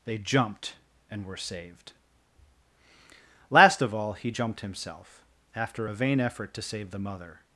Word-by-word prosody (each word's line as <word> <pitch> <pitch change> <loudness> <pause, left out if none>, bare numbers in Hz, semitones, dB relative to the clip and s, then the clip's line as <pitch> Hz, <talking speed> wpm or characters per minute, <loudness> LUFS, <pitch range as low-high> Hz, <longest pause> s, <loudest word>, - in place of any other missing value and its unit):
They 110 -2 -5
jumped, 110 +1 -1 0.4
and 105 -2 -10
were 95 -1 -13
saved. 85 -1 -11 1.6
Last - - +10
of - - 0
all, 105 -1 -4
he 120 - -7
jumped 115 -2 -5
himself, 100 -1 -12 0.3
after 115 -1 -5
a 105 - -8
vain 130 +3 +1
effort 120 -4 -5
to 110 - -9
save 105 -4 -8
the 100 - -11
mother. 95 -5 -11
105 Hz, 150 wpm, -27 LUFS, 100-115 Hz, 1.6 s, Last